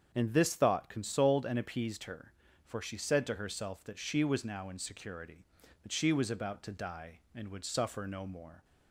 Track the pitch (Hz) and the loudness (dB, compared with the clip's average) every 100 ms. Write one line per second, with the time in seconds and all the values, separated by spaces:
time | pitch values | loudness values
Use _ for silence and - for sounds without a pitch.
0 | _ 123 113 127 165 - 123 92 - 110 | _ 0 4 6 4 6 6 6 -2 -8
1 | 104 - 139 139 127 120 113 127 113 104 | -2 4 6 6 2 -2 -2 -4 -4 -4
2 | - 82 - _ _ _ _ 113 - 107 | -10 -12 -14 _ _ _ _ -8 -6 -8
3 | - 143 127 98 104 - 101 95 - 101 | 2 2 2 -4 -4 -6 -6 -8 -12 -10
4 | - 151 151 143 113 101 95 92 - 98 | -2 2 4 2 0 -6 -6 -8 -8 -8
5 | 110 85 82 80 - _ - - - - | -10 -10 -12 -16 -20 _ -20 -20 -6 2
6 | 156 147 110 113 101 101 - 98 95 85 | 4 4 2 0 -2 -4 -8 -6 -6 -6
7 | 82 82 _ 120 104 95 - - 113 - | -12 -16 _ -12 -10 -8 -2 0 0 -2
8 | 98 95 95 87 82 82 _ _ _ | -6 -6 -6 -10 -14 -18 _ _ _